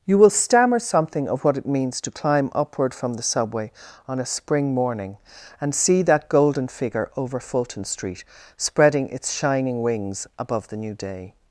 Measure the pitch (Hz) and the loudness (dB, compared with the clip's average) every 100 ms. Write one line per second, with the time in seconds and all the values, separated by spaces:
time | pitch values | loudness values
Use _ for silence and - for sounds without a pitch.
0 | - 196 208 - - 240 247 240 - 170 | 2 8 8 6 4 4 6 2 2 0
1 | 160 156 123 127 151 139 - 139 131 - | 0 -4 -2 0 0 0 -2 -2 -2 -6
2 | - - 151 147 139 - 147 - 131 - | -10 -4 0 0 0 -2 -4 -2 -2 -2
3 | 123 113 - 131 110 113 107 - - - | -6 -6 -4 -2 -2 -4 -8 -12 -20 -20
4 | - 131 120 - - 147 143 127 123 110 | -8 -6 -6 -8 -2 -2 0 0 -2 -4
5 | 95 101 _ - - - 147 - 180 185 | -8 -12 _ -20 -20 -8 -6 -2 2 2
6 | 175 151 - 147 147 139 127 - 120 113 | 4 2 4 4 4 2 -4 -4 -4 -2
7 | 104 - 127 127 - 131 120 - 95 - | -4 -6 -6 -6 -4 -4 -4 -8 -10 -8
8 | 98 90 - - - _ - - 151 143 | -8 -10 -16 -20 -20 _ -4 4 4 4
9 | 131 127 - - 147 135 131 120 117 113 | -4 -8 -8 -4 -2 0 -2 -2 -2 -2
10 | 98 98 - - 120 113 - 107 110 104 | -4 -8 -12 -12 -4 -4 -4 -10 -8 -8
11 | 98 92 92 _ _ | -10 -10 -14 _ _